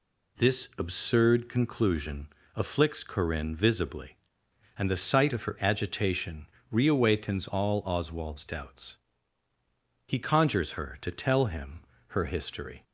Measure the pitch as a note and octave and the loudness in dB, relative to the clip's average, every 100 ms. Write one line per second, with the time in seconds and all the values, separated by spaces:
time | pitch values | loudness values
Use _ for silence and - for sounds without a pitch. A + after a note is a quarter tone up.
0 | _ _ _ - A#2+ B2+ - - F2 - | _ _ _ 2 2 2 -6 -6 -4 -2
1 | - A#2 A#2 A#2+ A#2+ B2 A#2 - G#2+ D#2+ | 2 4 6 4 2 -2 -2 2 2 2
2 | D2 C#2+ D2 _ _ - - - D3+ - | -2 -8 -10 _ _ -6 -4 2 0 0
3 | - - E2+ D#2+ D#2 D#2+ A2 G#2+ D2+ D2 | -6 -2 0 0 -2 2 2 2 -2 -4
4 | - _ _ _ _ _ _ - G2 F#2+ | -12 _ _ _ _ _ _ -4 -2 2
5 | - C3+ C#3+ A#2+ - - G2+ G#2+ G2+ - | 4 4 2 0 -6 0 0 0 -4 -2
6 | G2+ F2+ - D#2 D#2+ _ _ A2+ D3 C#3+ | -2 -2 -6 -10 -16 _ _ 2 4 4
7 | A#2 G#2+ - G2 - G2 G#2 G#2 G2 F2 | 4 4 0 -4 -2 -2 0 0 0 -2
8 | E2 E2 D#2+ D#2 - D#2+ C#2+ - - - | -2 -6 -6 -8 -8 -8 -10 -12 -14 -14
9 | _ _ _ _ _ _ _ _ _ _ | _ _ _ _ _ _ _ _ _ _
10 | _ C3 - D#3 D#3 G2+ D2+ - C#2 - | _ -4 2 4 4 2 0 -4 -8 -8
11 | - - - C3 B2 D#2+ C#2 D2+ - _ | -8 -4 0 2 2 -2 -8 -14 -18 _
12 | _ G2+ C#2 D#2+ - - C2 C2 _ | _ -4 -2 -4 -6 -10 -12 -14 _